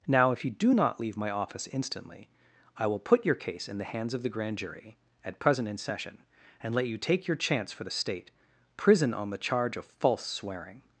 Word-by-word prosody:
Now, 130 Hz, -2 st, +7 dB
if 120 Hz, -1 st, -4 dB
you 135 Hz, -, -1 dB
do 240 Hz, +5 st, +4 dB
not 220 Hz, -, +4 dB
leave 110 Hz, -3 st, -5 dB
my 105 Hz, 0 st, -2 dB
office 100 Hz, -1 st, -4 dB
instantly, 135 Hz, 0 st, -6 dB, 0.5 s
I 110 Hz, -, 0 dB
will 105 Hz, -1 st, 0 dB
put 240 Hz, -, +5 dB
your -, -, +4 dB
case 90 Hz, -, -7 dB
in 100 Hz, -, -7 dB
the 100 Hz, -, -4 dB
hands 115 Hz, +3 st, -5 dB
of 130 Hz, -2 st, -3 dB
the 125 Hz, -, 0 dB
Grand 110 Hz, -2 st, -4 dB
Jury, 110 Hz, +3 st, -10 dB, 0.3 s
at -, -, -9 dB
present 130 Hz, -7 st, +3 dB
in 105 Hz, -1 st, -6 dB
session, -, -, -6 dB, 0.4 s
and 115 Hz, +1 st, -4 dB
let 125 Hz, 0 st, +2 dB
you 110 Hz, -2 st, -5 dB
take 180 Hz, -, +1 dB
your 170 Hz, -3 st, +1 dB
chance -, -, 0 dB
for -, -, -10 dB
the -, -, -10 dB
State -, -, -3 dB, 0.5 s
prison 155 Hz, -, +6 dB
on 105 Hz, -1 st, -5 dB
the 100 Hz, -, -6 dB
charge 120 Hz, -2 st, 0 dB
of -, -, -11 dB
false -, -, +1 dB
swearing!" -, -, -7 dB
115 Hz, 225 wpm, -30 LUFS, 105-135 Hz, 0.5 s, Now